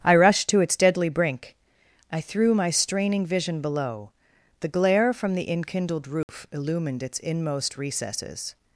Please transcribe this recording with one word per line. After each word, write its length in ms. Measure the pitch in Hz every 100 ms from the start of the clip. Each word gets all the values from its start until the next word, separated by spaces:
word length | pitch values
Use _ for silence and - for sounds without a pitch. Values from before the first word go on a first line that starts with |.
I 120 | -
rushed 340 | 175 185 202 -
to 120 | 208
its 140 | 170
deadly 340 | - 185 180 170
brink. 460 | 147 165 127 - _ _ _ _ _ _
I 100 | 165
threw 340 | - 196 226
my 160 | 214 175
straining 540 | 160 - 196 202 202
vision 360 | 175 185 175 160
below. 480 | 147 147 131 107 104 _ _ _ _ _
The 60 | 165
glare 460 | 180 185 196 240
from 220 | 240 202
the 120 | 185 -
enkindled 600 | 170 165 185 175 160 139
roof 400 | 156 - - -
illumined 520 | 147 143 170 156 127
its 160 | 131 -
inmost 580 | 165 165 160 139 - -
recesses. 800 | 139 - 110 - - - - - _